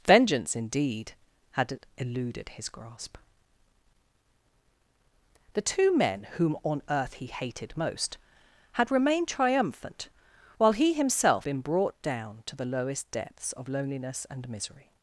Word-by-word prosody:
Vengeance 190 - +8
indeed 115 -2 -2 0.4
had - - -1 0.2
eluded 125 -2 -5
his - - -8
grasp. 115 -1 -13 2.4
The 210 - 0
two 385 - +4
men 100 - +2
whom 165 -3 +2
on 150 -3 -1
earth 140 -3 -1
he 130 - -10
hated 125 +4 -8
most 160 0 -2 0.6
had 240 -1 +3
remained 295 +6 +4
triumphant 260 -2 0 0.5
while 220 -1 +8
he 310 +10 +4
himself 270 - +4
been 140 -2 -2
brought 170 +9 0
down 115 -7 -5
to - - -8
the 130 - -5
lowest 130 +2 -3
depths - - -5
of 130 0 -12
loneliness 135 -1 -4
and 130 -3 -10
misery. 105 -4 -9
140 Hz, 130 wpm, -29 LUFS, -, 2.4 s, Vengeance